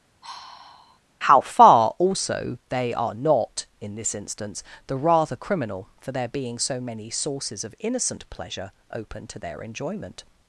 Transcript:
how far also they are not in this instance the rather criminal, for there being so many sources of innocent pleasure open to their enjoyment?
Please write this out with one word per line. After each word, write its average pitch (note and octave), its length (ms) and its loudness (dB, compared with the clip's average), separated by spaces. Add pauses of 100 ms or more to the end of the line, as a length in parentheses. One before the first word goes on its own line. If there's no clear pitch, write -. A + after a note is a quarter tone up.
(1200)
how D3 180 8
far C3 600 8
also B2 580 0 (120)
they B2+ 240 -2
are A2+ 200 -2
not B2+ 520 2 (140)
in G#2 140 -10
this A2 180 -6
instance G#2 520 -10 (240)
the C3+ 80 -2
rather D#3+ 400 2
criminal, G#2 520 -4 (120)
for - 100 -10
there B2+ 180 -4
being A#2+ 300 -6
so B2+ 220 -4
many A2+ 300 -10
sources C3+ 540 -6
of G#2+ 160 -12
innocent A#3 500 -4
pleasure F#2+ 420 -10 (220)
open A2 340 -12
to - 100 -16
their D#2+ 240 -10
enjoyment? C3 600 -10 (240)